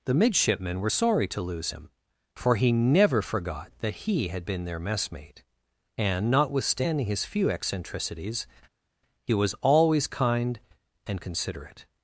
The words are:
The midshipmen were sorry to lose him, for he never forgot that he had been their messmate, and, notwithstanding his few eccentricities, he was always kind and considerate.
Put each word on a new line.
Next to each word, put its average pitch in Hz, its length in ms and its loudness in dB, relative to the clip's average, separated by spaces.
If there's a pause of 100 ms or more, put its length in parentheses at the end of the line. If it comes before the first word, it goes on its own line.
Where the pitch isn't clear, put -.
The 131 100 0
midshipmen 95 640 2
were 107 80 0
sorry 185 400 0
to - 140 -6
lose 87 320 -6
him, 78 180 -12 (460)
for 123 220 2
he 120 140 4
never 127 520 4
forgot 85 560 -4
that - 260 -4
he 147 240 0
had 90 180 -4
been 90 200 -2
their 85 160 -4
messmate, 90 640 -6 (520)
and, 98 320 0
notwithstanding 139 800 0
his 101 180 -2
few 202 240 0
eccentricities, 90 1000 -6 (760)
he 117 100 0
was 101 220 2
always 156 500 4
kind 120 540 0 (480)
and 98 120 -2
considerate. - 680 -8 (180)